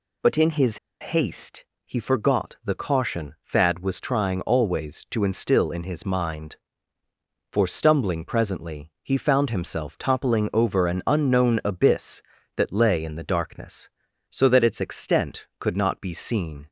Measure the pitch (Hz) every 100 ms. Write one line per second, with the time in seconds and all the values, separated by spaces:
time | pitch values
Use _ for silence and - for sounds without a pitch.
0 | _ _ 123 151 160 147 127 - _ _
1 | - 165 110 - - - _ _ _ 123
2 | - 131 139 120 - - 101 95 - 135
3 | 123 85 76 - _ 113 87 87 95 -
4 | - 120 98 92 - 127 104 85 78 -
5 | - 117 101 92 - 131 82 85 85 85
6 | 95 92 85 78 78 - _ _ _ _
7 | _ _ _ _ _ 104 92 - 156 156
8 | 104 82 80 117 107 92 82 76 73 _
9 | - 131 - 139 139 107 82 82 73 -
10 | - 131 131 113 107 110 117 95 87 90
11 | - 151 139 127 123 113 104 90 139 -
12 | - - _ _ _ - - 101 113 85
13 | 80 78 78 90 82 - - - - _
14 | _ _ _ - 131 123 113 - 95 -
15 | - 165 78 - - _ 110 92 98 -
16 | 92 85 - 113 82 73 73